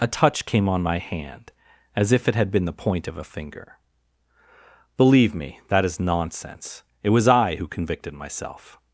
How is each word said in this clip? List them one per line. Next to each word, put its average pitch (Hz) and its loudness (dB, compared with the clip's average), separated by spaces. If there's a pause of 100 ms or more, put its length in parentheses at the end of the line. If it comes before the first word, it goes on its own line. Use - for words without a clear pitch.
A 117 -2
touch - 2
came 101 2
on 92 0
my 85 0
hand 71 -10 (440)
as 104 0
if 123 2
it 117 0
had 107 0
been 95 0
the 82 -6
point 90 -4
of 82 -10
a 78 -12
finger, - -14 (1200)
"Believe 131 6
me, 71 -10
that 95 2
is 85 -6
nonsense. - -4 (220)
It 104 0
was 110 4
I 113 4
who 85 -8
convicted 80 -6
myself." - -14 (140)